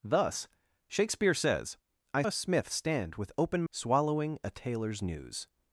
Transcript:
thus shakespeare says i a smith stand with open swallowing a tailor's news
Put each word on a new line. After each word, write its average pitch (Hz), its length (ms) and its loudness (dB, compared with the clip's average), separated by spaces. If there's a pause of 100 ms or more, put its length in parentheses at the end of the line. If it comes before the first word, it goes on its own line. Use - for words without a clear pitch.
thus 156 440 0 (400)
shakespeare 196 480 2
says 92 420 0 (360)
i 135 120 2
a - 60 0
smith - 380 0
stand 117 460 -2
with 104 220 -6
open 170 320 2
swallowing 151 760 0
a 101 60 -4
tailor's 110 500 -4
news 76 480 -6 (240)